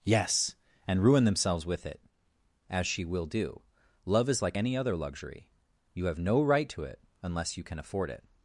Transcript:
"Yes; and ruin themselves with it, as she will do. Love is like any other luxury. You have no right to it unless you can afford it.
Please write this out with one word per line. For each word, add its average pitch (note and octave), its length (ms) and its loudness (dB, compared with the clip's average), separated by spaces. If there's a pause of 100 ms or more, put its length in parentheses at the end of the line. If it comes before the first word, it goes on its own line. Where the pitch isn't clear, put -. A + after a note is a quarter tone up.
"Yes; - 520 2 (320)
and F#2 160 2
ruin C3 220 8
themselves F2 420 0
with F2 180 -4
it, D2 160 -12 (720)
as F#2 160 0
she - 180 -4
will E2+ 220 -4
do. F2+ 340 -4 (420)
Love A#2 260 2
is B2+ 120 0
like F#2 160 0
any B2 220 0
other B2+ 180 0
luxury. C#2+ 560 -8 (440)
You F2+ 120 -2
have D#2+ 120 -2
no G#2 240 2
right C#3+ 280 2
to D#2 140 -10
it - 160 -12 (220)
unless E2+ 340 -4
you F2 80 -10
can D#2 160 -8
afford F2+ 300 -6
it. - 160 -12 (180)